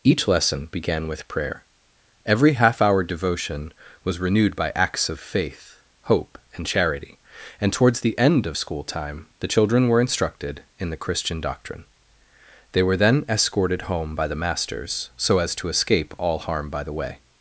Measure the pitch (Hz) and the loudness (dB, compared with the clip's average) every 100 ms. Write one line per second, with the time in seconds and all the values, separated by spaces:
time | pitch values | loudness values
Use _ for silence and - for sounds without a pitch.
0 | 131 147 - 87 - 71 71 87 82 80 | 6 4 4 2 2 -4 -6 -6 -4 -4
1 | 80 78 - - 131 - _ _ _ _ | -4 -8 -6 -6 -4 -8 _ _ _ _
2 | _ _ - 110 147 123 117 - 104 98 | _ _ -2 4 4 6 4 4 4 4
3 | 87 87 92 87 - 73 76 _ - - | 0 -2 -2 -2 -4 -8 -8 _ -20 -8
4 | 92 85 90 104 104 85 80 - 90 - | -6 -2 2 4 4 2 -4 0 0 0
5 | - 80 - 101 78 - - - _ _ | -4 -6 -4 -4 -4 -8 -20 -20 _ _
6 | - 90 - - _ - 82 101 85 71 | 2 2 2 -18 _ -10 -4 0 0 -2
7 | - - _ - - - 101 - 127 123 | -10 -20 _ -20 -20 -2 -2 4 4 4
8 | 117 - 127 160 85 73 - 73 - 82 | -2 2 4 4 0 -6 -6 -8 -6 -8
9 | 73 76 - _ - - 107 123 123 117 | -8 -10 -14 _ 0 2 4 4 4 4
10 | 123 - 85 _ 71 71 - _ 85 78 | 2 0 -2 _ -10 -10 -16 _ -6 -6
11 | - 85 - 80 76 - - - - _ | -4 -4 -4 -4 -6 -8 -12 -14 -16 _
12 | _ _ _ _ - - _ 95 92 92 | _ _ _ _ -20 -20 _ 2 2 4
13 | 104 139 143 110 - 104 92 92 - 85 | 4 4 0 -2 0 0 0 -2 -2 -4
14 | 78 78 78 78 85 82 - - - - | -4 -4 -4 -2 -4 -4 -6 -8 -8 -8
15 | - - - 95 85 - 87 - - 98 | -10 -6 0 2 2 -4 -4 -4 2 0
16 | 78 - 87 80 - 78 76 73 73 76 | 0 -4 -2 -2 -4 -6 -4 -6 -6 -6
17 | 65 - _ _ | -8 -10 _ _